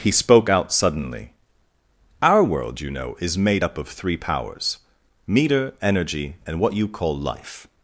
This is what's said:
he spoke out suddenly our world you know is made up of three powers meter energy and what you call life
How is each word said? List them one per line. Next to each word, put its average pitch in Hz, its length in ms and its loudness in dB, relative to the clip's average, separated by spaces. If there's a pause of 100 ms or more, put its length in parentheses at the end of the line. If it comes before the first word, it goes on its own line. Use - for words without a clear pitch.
he 110 80 2
spoke 110 400 6
out 95 240 2
suddenly 64 600 -2 (920)
our 196 180 6
world 67 380 -2
you 73 100 -6
know 65 300 -8
is 87 180 -2
made 98 280 2
up 82 160 -2
of 71 100 -8
three 87 280 -4
powers - 640 -6 (460)
meter 143 560 2
energy 82 540 0 (100)
and 82 140 -6
what 101 140 0
you 104 160 -2
call 80 280 -4
life - 500 -8 (180)